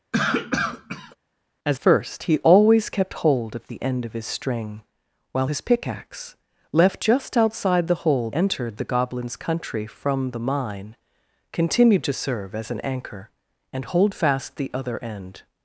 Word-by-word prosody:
As - - 0
first, - - +2
he 155 -4 +3
always 210 +5 +7
kept 190 -2 -2
hold 125 -8 +1
of 120 - -9
the - - -11
end 125 -2 -2
of 115 - -9
his 115 -1 -6
string, 110 -4 -5 0.5
while 130 +1 0
his 150 0 -2
pickaxe, 485 - -3 0.4
left 180 +4 +4
just 245 +3 +1
outside 195 -6 +2
the 175 -1 0
hole 130 -8 +1
entered 135 - -1
the - - -3
goblins' 125 -1 -2
country 160 -11 -4
from 135 +3 -3
the 120 - -7
mine, 115 -5 -4 0.6
continued 200 +5 +4
to 140 - 0
serve 110 -8 -4
as 110 +1 -6
an - - -4
anchor 130 -7 -7 0.4
and 130 -1 -6
hold 195 +3 +2
fast 135 -5 0
the 140 -2 -4
other 130 -2 -4
end. 100 -5 -10
135 Hz, 150 wpm, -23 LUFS, 115-175 Hz, 0.6 s, always